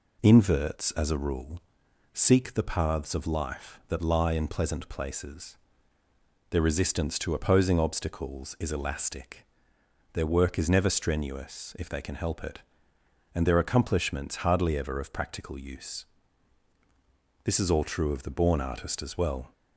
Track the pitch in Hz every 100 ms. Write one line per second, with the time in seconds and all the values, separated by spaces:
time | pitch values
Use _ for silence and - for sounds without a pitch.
0 | _ _ 107 117 98 71 71 - - -
1 | 76 76 71 65 67 82 _ _ _ _
2 | _ - - 127 127 - - - 80 78
3 | 76 - 78 78 67 - - - _ 85
4 | 82 82 82 80 78 - 80 73 - -
5 | 69 - 71 73 - - _ _ _ _
6 | _ _ _ _ _ 87 80 78 90 -
7 | 73 - - 76 - 95 95 85 80 -
8 | 76 - 67 67 67 - 82 71 71 71
9 | - 67 - - _ _ _ _ _ _
10 | _ - 80 85 90 - 80 95 95 -
11 | - 76 71 67 65 - - - - 71
12 | 71 71 85 82 73 - _ _ _ _
13 | _ _ _ 87 85 85 85 123 117 92
14 | - 71 69 - 87 90 87 73 69 69
15 | 69 - - - - 69 67 65 - -
16 | - _ _ _ _ _ _ _ _ _
17 | _ _ _ _ - - 90 80 73 -
18 | 78 69 - 69 87 78 65 60 - -
19 | 69 - 85 65 64 _ _